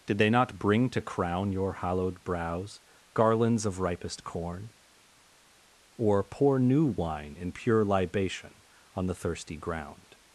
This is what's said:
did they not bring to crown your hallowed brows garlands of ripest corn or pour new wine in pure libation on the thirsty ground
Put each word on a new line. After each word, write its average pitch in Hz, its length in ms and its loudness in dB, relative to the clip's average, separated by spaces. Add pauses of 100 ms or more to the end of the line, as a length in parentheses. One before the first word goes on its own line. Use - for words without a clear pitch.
did 104 100 0
they 107 120 6
not 120 280 2
bring 107 340 4
to - 100 -2
crown 92 500 -2
your 95 220 -2
hallowed 92 500 -2
brows 87 560 -6 (340)
garlands 113 520 2
of 92 160 -2
ripest 87 420 -4
corn 90 480 -8 (1200)
or 104 280 2
pour 139 360 2
new 131 260 4
wine 78 520 -4
in 90 140 -6
pure 110 340 2
libation 95 720 -2 (380)
on 95 120 -2
the 90 100 -2
thirsty 82 420 -6
ground 76 600 -10 (160)